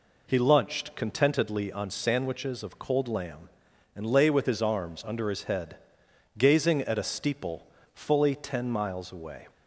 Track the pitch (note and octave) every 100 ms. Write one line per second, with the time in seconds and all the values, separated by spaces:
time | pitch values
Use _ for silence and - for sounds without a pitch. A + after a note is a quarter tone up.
0 | _ _ _ B2+ B2 D3 G#2 - - -
1 | A2 - D3 D3 G#2 G#2+ G2+ G2 G2+ -
2 | - B2 C3 B2+ C3+ A#2+ F#2+ - - C3
3 | A#2+ G#2+ F2 D2 E2 _ _ _ _ G#2+
4 | A2 C3 D#3 C#3+ B2+ G#2+ A2 G#2+ E2+ E2
5 | - A2+ G#2+ G2 - G2 E2 - _ _
6 | _ _ _ G#2 B2+ D3+ E3+ D3+ - G#2+
7 | - - C#3+ C#3 F2+ E2 - _ _ -
8 | - D3 D3 C#3 - B2+ B2 A2+ G#2 F#2
9 | F2+ F2+ D#2+ C2+ - _